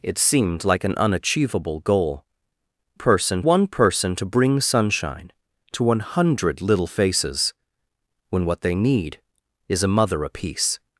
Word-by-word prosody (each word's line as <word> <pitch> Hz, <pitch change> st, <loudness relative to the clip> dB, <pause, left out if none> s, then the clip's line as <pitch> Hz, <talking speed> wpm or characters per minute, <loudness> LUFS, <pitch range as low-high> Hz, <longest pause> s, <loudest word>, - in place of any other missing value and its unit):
It -, -, -6 dB
seemed 100 Hz, -, +3 dB
like 90 Hz, -2 st, +2 dB
an 95 Hz, -3 st, -2 dB
unachievable 105 Hz, -, -1 dB
goal 95 Hz, -6 st, -1 dB, 0.7 s
person 90 Hz, -1 st, +1 dB
one 180 Hz, -, +4 dB
person 95 Hz, -, +1 dB
to -, -, -5 dB
bring 130 Hz, +7 st, +2 dB
sunshine 105 Hz, -, 0 dB, 0.4 s
to -, -, -4 dB
one 115 Hz, -2 st, +2 dB
hundred 155 Hz, -, -1 dB
little 95 Hz, -3 st, +1 dB
faces 95 Hz, 0 st, 0 dB, 0.8 s
when 90 Hz, -1 st, -1 dB
what 85 Hz, 0 st, -3 dB
they 90 Hz, 0 st, -1 dB
need 100 Hz, -, -1 dB, 0.5 s
is 100 Hz, -1 st, 0 dB
a 100 Hz, -, +1 dB
mother 100 Hz, -6 st, +1 dB
apiece. -, -, -2 dB
100 Hz, 135 wpm, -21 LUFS, 90-120 Hz, 0.8 s, one